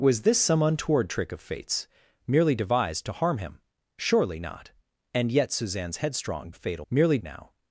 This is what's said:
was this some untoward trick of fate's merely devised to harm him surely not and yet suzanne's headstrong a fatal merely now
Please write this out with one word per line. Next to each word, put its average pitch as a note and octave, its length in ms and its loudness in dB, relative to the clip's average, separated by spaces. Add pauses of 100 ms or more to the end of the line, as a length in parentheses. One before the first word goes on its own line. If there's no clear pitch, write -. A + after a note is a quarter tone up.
was B2+ 220 4
this A#3 160 4
some D#3+ 240 2
untoward D3+ 480 2
trick - 200 -4
of F2+ 80 -8
fate's - 480 -6 (380)
merely D3+ 300 4
devised G#2 500 -2
to G#2+ 60 -6
harm D#3+ 260 -2
him D#2+ 240 -10 (380)
surely G#2+ 400 0
not - 320 -10 (420)
and A#2+ 160 0
yet C3 220 2
suzanne's F2+ 460 -4
headstrong F2 520 -6
a E2 40 -16
fatal E2 360 -8
merely D3 320 4
now D2+ 300 -16 (200)